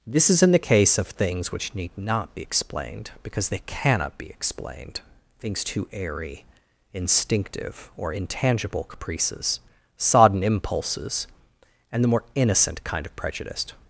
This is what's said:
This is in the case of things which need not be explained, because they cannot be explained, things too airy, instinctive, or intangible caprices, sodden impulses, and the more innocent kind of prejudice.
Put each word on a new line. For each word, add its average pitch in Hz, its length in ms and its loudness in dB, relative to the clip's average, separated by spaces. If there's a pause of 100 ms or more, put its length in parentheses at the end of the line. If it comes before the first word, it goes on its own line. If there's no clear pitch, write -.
This 143 220 2
is 180 120 6
in 180 100 8
the 175 80 6
case 104 380 6
of 98 100 -2
things 90 440 -4
which - 240 -8
need 90 200 -6
not 107 380 -4
be - 80 -10
explained, 78 720 -6 (120)
because - 260 -4
they 98 180 -6
cannot 95 500 -2
be - 100 -12
explained, - 760 -10 (400)
things 104 240 -4
too - 280 -4
airy, 78 520 -8 (480)
instinctive, - 1040 -2
or 82 160 -4
intangible 98 760 -2
caprices, - 720 -4 (380)
sodden 101 460 6
impulses, - 840 -2 (600)
and 120 140 2
the 120 40 6
more 117 160 4 (100)
innocent 113 500 2
kind 78 220 -4
of - 100 -14
prejudice. - 500 -6 (240)